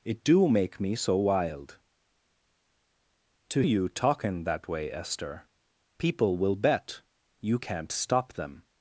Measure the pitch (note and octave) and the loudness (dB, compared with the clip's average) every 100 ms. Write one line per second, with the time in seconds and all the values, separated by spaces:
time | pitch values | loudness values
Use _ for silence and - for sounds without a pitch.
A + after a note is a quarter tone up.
0 | - A2+ - F3 F3+ G#2+ F#2 - G2 A2 | -4 -2 4 4 6 4 2 -4 -4 -2
1 | - F#2+ G2 F#2+ E2+ D2 C#2+ - _ _ | 0 2 2 2 0 -6 -14 -20 _ _
2 | _ _ _ _ _ _ _ _ _ _ | _ _ _ _ _ _ _ _ _ _
3 | _ _ _ _ _ C#3 C3+ G#2 F#2 - | _ _ _ _ _ 0 4 2 0 0
4 | C3 D3 G#2+ F2+ E2 D#2+ - D#2+ D2+ - | 0 0 -2 -4 -4 -6 -4 -6 -6 -8
5 | - - D#2 D2 _ _ _ _ _ _ | -8 -8 -8 -10 _ _ _ _ _ _
6 | E3 E3 G#2 F2+ G2 G2 C3+ B2 - - | -4 2 0 2 0 2 0 0 -4 -18
7 | _ _ _ _ G#2+ A#2+ - F2 D#2 - | _ _ _ _ -2 -2 -2 -8 -6 -8
8 | - B2+ B2+ - D2+ C#2+ _ _ | 0 0 0 -10 -10 -12 _ _